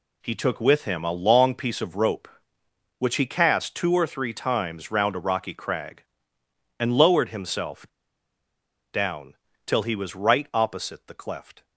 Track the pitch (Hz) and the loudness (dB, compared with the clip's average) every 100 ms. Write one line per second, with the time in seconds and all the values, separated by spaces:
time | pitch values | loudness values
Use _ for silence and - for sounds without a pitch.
0 | _ _ - 110 135 - 117 147 - 85 | _ _ -8 -2 -2 2 2 2 0 -2
1 | 85 87 95 123 131 127 127 - 98 92 | -2 0 6 6 6 2 -6 -4 -6 0
2 | 110 80 - - _ _ _ _ _ _ | 0 0 -10 -20 _ _ _ _ _ _
3 | 123 - 131 - 165 104 - - 175 180 | -2 0 -2 2 2 2 -2 -4 0 2
4 | 160 - 123 113 135 120 87 82 - 107 | 0 -4 -6 -4 -2 -2 -2 -8 -4 0
5 | 104 92 92 92 - 87 - 87 76 78 | 0 0 -2 -2 -4 -10 -6 -6 -6 -16
6 | _ _ _ _ _ _ _ _ 120 120 | _ _ _ _ _ _ _ _ 0 4
7 | 165 170 120 107 90 - 82 71 - _ | 6 4 0 -6 -6 -6 -6 -10 -20 _
8 | _ _ _ _ _ _ _ _ _ 104 | _ _ _ _ _ _ _ _ _ -4
9 | 98 76 69 _ _ _ - 120 104 107 | -4 -4 -14 _ _ _ -2 -2 -2 -6
10 | 95 92 107 127 - 117 110 92 - 78 | -6 -2 2 2 2 0 0 -2 -10 -12
11 | - - - 76 - - _ | -18 -14 -10 -10 -12 -20 _